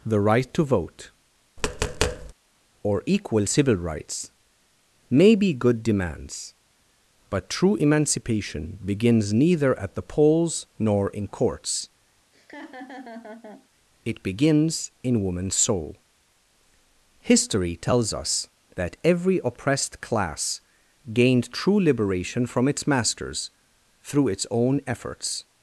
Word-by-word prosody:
The 110 -2 0
right 110 +5 +2
to 170 - +3
vote, 140 -5 -3 1.7
or 105 -1 -1
equal 120 - 0
civil 120 +2 +3
rights, 85 -4 -8 0.8
may 200 - +8
be 200 -4 +2
good 120 -3 +1
demands, 100 -9 -4 0.7
but - - -5
true 190 +3 +2
emancipation 115 - 0
begins 105 +1 +2
neither 140 -1 +3
at 100 -3 -9
the - - -7
polls 160 +2 +2
nor 100 -2 +1
in 100 -1 -8
courts. - - -2 2.1
It 115 -2 -7
begins 155 - +2
in 120 -4 +1
woman's 95 0 -4
soul. - - +2 1.2
History 230 - +2
tells 120 +4 0
us - - -1 0.3
that 90 -2 -5
every 175 +2 +3
oppressed 135 +3 -2
class - - -2 0.5
gained 120 0 +4
true 200 +3 +2
liberation 115 - 0
from 125 +2 0
its 145 - -2
masters 130 -6 -1 0.5
through 145 -1 +1
its 95 +1 -3
own 125 +4 +1
efforts. - - -5
120 Hz, 105 wpm, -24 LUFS, 100-150 Hz, 2.1 s, may